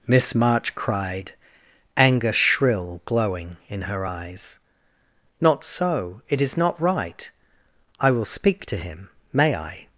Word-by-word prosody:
Miss 125 0 +5
March 120 0 +2
cried, 95 -3 -5 0.6
anger 125 -4 +5
shrill 90 -10 +3
glowing 90 -7 -2
in 100 -1 -8
her 95 0 -5
eyes. 90 -1 -9 0.8
"Not 160 -3 +4
so 130 - -1
it 140 -1 0
is 140 +1 0
not 170 -1 0
right. 170 - -2 0.7
I 135 - +5
will 115 -4 0
speak 195 - 0
to - - -4
him. 90 +3 -12 0.2
May - - +4
I?" - - -10
115 Hz, 130 wpm, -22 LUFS, 95-135 Hz, 0.8 s, Miss